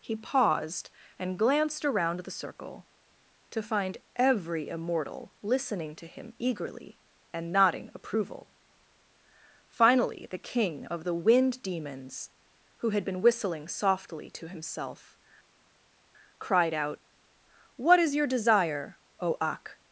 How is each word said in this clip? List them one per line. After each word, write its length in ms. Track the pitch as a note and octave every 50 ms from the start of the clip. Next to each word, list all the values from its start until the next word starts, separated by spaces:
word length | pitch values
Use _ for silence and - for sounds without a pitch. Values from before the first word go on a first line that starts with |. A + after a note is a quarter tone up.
He 140 | - - A3
paused 720 | A3 A3 - - C4+ A#3 F3+ D#3 D3 D#3+ D#3 - - - - _ - - - - -
and 180 | F#3+ F3+ F#3
glanced 480 | F3+ G#3+ A#3+ C#4 D4+ D#4 D4+ - - -
around 360 | D4 A#3+ G3 E3+ E3 E3+ F3+
the 100 | F3+ F#3
circle, 560 | - - - - - - - - - - - _ _ _ _ _ _ _ _ _ _ _ _ _
to 100 | - A3
find 380 | G#3+ - A3 G#3 F#3+ F#3 F3+ - _ _ _
every 520 | - B3+ C4+ C4 G#3 E3 E3 E3+ D#3+ D3+
immortal 680 | - E3 E3 E3 E3+ E3+ D#3+ C#3+ - - - - - _ _ -
listening 520 | G#3 B3 C4 - - G3+ F3+ D#3+ D3+ D#3
to 100 | - E3+
him 260 | E3 - - - - - _
eagerly 640 | A#3 B3+ B3 - E3+ - - - - - - _ _ _ _ _ _ _
and 200 | - E3+ E3+ E3+
nodding 400 | F3 G3 G3 F3+ - A#2 - - -
approval. 580 | - - - - A3 G#3 - - - - _ _ _ _ _ _ _ _ _ _ _ _ _ _ _ _ _ _ _ - - _ _ _
Finally 600 | _ _ - A#3 A#3 C4 C4 G#3 D3 - - - -
the 80 | - F3+
King 460 | - - - B3 A3 F3 D3+ C#3 -
of 180 | - F3 D#3+ D#3+
the 100 | F3+ E3+
Wind 480 | E3+ E3 G#3+ A#3+ B3+ C4 C4 B3 -
Demons, 680 | - G3 F3+ E3 D3+ C#3+ C#3 C3+ C3 C3 - - - - _ _ _ _ _ _ _ _ _
who 120 | _ - A3+
had 140 | G3 G#3 E3+
been 160 | F#3+ F#3 F#3
whistling 460 | F3+ A#3+ A#3 - - F#3+ E3 D3+ D3
softly 640 | F3+ - - - G3 F#3+ F#3 - - F3 D3+ - -
to 180 | - - F3
himself, 680 | E3 F3+ D#3+ D#3 - - - C#3 C3 A#2+ - - - - _ _ _ - - _ _ _ _ _ _ _ _ _ _ _ _ _ _ _ - - _ _ _
cried 340 | - - G3+ F3+ E3+ E3 D#3+
out: 280 | D#3 D3 D3 - - _ _ _ _ _ _ _ _ _ _ _ - - _ _
"What 220 | - A#3+ D#4+ F4 F4+
is 160 | E4+ D4+ C#4
your 120 | D4 D4
desire, 720 | B3+ C4 A#3+ G3+ A#3 A3 G3+ F3+ D#3+ D3 C#3+ C#3+ - - _ _ _ _ -
O 160 | F3+ E3+ D#3 -
Ak?" 360 | D#3+ D#3 C#3+ - _ - - _ _ _